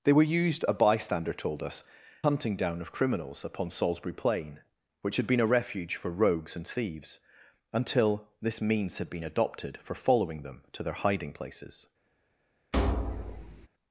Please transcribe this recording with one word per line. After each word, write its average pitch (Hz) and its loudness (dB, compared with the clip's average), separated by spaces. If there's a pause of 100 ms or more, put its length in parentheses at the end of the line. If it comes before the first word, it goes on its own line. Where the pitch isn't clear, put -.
They 143 8
were 151 8
used, 165 2
a 104 2
bystander 98 4
told 76 -4
us, - -4 (420)
hunting 139 0
down 85 -2
of 82 -10
criminals 87 -2
upon 85 -4
Salisbury 87 -2
Plain, 80 -4 (380)
which - -2
had 117 0
been 120 4
a 117 6
refuge 110 0
for - -6
rogues 87 2
and 82 -8
thieves, 82 -6 (520)
until 110 2 (140)
this 110 0
means 107 0
had 85 -4
been 85 -6
adopted - -2
for - -10
following 87 2
them 67 -12 (100)
to - -8
their 80 -2
hiding 87 0
places. - -12 (2000)